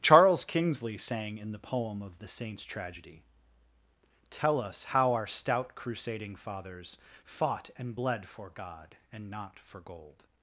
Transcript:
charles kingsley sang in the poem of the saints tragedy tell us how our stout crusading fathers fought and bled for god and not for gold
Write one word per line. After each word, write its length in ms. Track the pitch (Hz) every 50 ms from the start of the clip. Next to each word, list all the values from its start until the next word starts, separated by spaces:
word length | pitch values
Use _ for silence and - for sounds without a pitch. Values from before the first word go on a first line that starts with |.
charles 420 | - - 156 160 185 196 180 147 -
kingsley 540 | - - 165 170 170 147 123 120 113 107
sang 400 | 95 - - 123 110 107 107 107
in 140 | 107 107 107
the 80 | 107 104
poem 420 | - - 131 127 117 110 104 101
of 160 | 101 98 87
the 100 | 87 107
saints 380 | - - - 120 110 104 - -
tragedy 580 | - - 113 92 90 87 90 80 82 80 80 _ _ _ _ _ _ _ _ _ _ _ _ _ _ _ _ _ _ _ _ _ _
tell 280 | - - - 156 151 135
us 260 | 110 95 - - -
how 280 | - - 135 131 127 123
our 140 | 113 107
stout 480 | - - - - - 123 123 127 - -
crusading 600 | - - 123 117 - - 120 110 107 107 104 98
fathers 640 | 92 - 110 101 95 90 92 92 90 87 - - - - - - - _
fought 460 | - - - 160 143 117 98 - - -
and 180 | - 127 123
bled 360 | 110 117 123 131 120 107 98 -
for 200 | - - 104 90
god 440 | - - 98 90 85 80 78 78 - - _ _
and 180 | - 110 107 98
not 300 | 104 107 101 95 - -
for 220 | - - - 98
gold 440 | 85 - 87 82 78 76 69 - - _ _ _